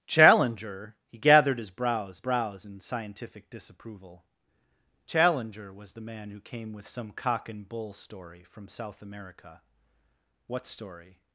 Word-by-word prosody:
"Challenger?" 110 - +5
He 115 - -21
gathered 145 -2 +6
his 110 -3 -11
brows 105 -3 -5
brows 115 -3 -4
in 100 -2 -16
scientific 105 -2 -11
disapproval. 95 -5 -17 0.8
"Challenger 115 - 0
was 100 0 -18
the 115 -1 -15
man 110 -2 -13
who 105 0 -15
came 110 0 -12
with 105 -1 -16
some 115 -4 -10
cock 120 -1 -4
and 105 -3 -13
bull 110 -2 -10
story 90 -4 -17
from 100 +3 -19
South 105 -2 -13
America." 100 -3 -17 0.8
"What 125 +1 -9
story?" 90 -3 -15
105 Hz, 140 wpm, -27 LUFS, 100-115 Hz, 0.8 s, gathered